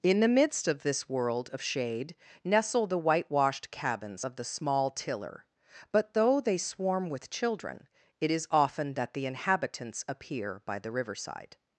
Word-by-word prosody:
In 185 +3 +6
the 225 - +7
midst 275 - +5
of 150 -3 +1
this 140 -1 0
world 125 -1 -1
of 135 - -7
shade, 130 +4 -3 0.3
nestle 220 +4 +3
the 185 -1 0
whitewashed 145 -4 +2
cabins 105 -2 -4
of 130 -1 -6
the 120 - -7
small 135 0 0
tiller; 135 - -6 0.5
but 215 +1 +3
though 240 +5 +5
they 215 -9 +1
swarm 185 0 -1
with 130 -3 -8
children, 235 -3 -3 0.3
it 155 0 +2
is 160 0 0
often 145 -1 +3
that 125 -3 -4
the 135 -1 -4
inhabitants 130 - -1
appear 100 -1 -6
by 100 -1 -5
the 110 +3 -8
riverside. 115 -5 -6
145 Hz, 165 wpm, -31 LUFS, 125-190 Hz, 0.5 s, the